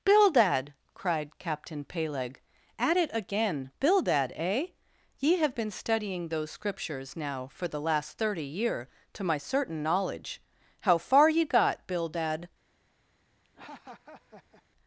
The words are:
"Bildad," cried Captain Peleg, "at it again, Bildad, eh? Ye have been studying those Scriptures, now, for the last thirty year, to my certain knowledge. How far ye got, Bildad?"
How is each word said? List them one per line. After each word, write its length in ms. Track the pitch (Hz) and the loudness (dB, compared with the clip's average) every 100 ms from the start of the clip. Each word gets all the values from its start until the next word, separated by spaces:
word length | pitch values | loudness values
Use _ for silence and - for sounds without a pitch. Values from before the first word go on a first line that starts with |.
"Bildad," 680 | - 415 403 269 196 135 143 - _ | 6 6 6 6 4 2 -2 -18 _
cried 420 | - 190 160 151 _ | -6 -2 -2 -4 _
Captain 480 | 175 151 - 151 | -4 -4 -4 -10
Peleg, 560 | 143 160 160 143 127 135 _ _ _ - | -6 -4 -4 -2 -6 -8 _ _ _ -4
"at 180 | 254 349 | 0 0
it 140 | 330 | 0
again, 560 | 226 196 202 220 147 135 _ | -4 -4 -2 0 -2 -6 _
Bildad, 540 | 285 320 208 147 131 | 2 4 4 2 0
eh? 320 | - 170 220 359 _ _ _ _ _ | -2 -2 -2 -4 _ _ _ _ _
Ye 160 | 285 | 0
have 180 | 359 302 | 2 0
been 160 | 240 220 | -2 -6
studying 600 | - - 220 208 180 170 | -6 -2 -2 0 -4 -2
those 200 | 160 156 | -2 -4
Scriptures, 680 | - 208 196 - 139 135 | -4 -6 -6 -8 -8 -8
now, 320 | 165 147 135 131 | -6 -6 -6 -8
for 200 | - 170 | -6 -6
the 120 | 151 | -2
last 380 | 156 151 - - | 0 0 -2 -4
thirty 260 | 220 185 | -2 -2
year, 460 | 143 165 233 135 131 _ _ | -6 -2 -2 -2 -6 _ _
to 100 | - | -6
my 140 | 185 147 | -2 -2
certain 460 | - 262 - 160 | 0 -2 -2 -4
knowledge. 580 | 151 180 180 82 - - _ _ _ _ | 0 0 0 -6 -10 -14 _ _ _ _
How 160 | 208 170 | 2 2
far 320 | - 269 311 | 6 6 6
ye 160 | 311 | 4
got, 400 | 320 240 160 - | 2 4 2 0
Bildad?" 640 | - 180 165 165 160 160 170 _ _ _ _ _ _ _ _ _ _ - - 277 - 220 - 285 _ 208 _ 180 _ _ | -4 -4 -2 -2 -2 -4 -8 _ _ _ _ _ _ _ _ _ _ -20 -18 -18 -18 -20 -20 -20 _ -20 _ -20 _ _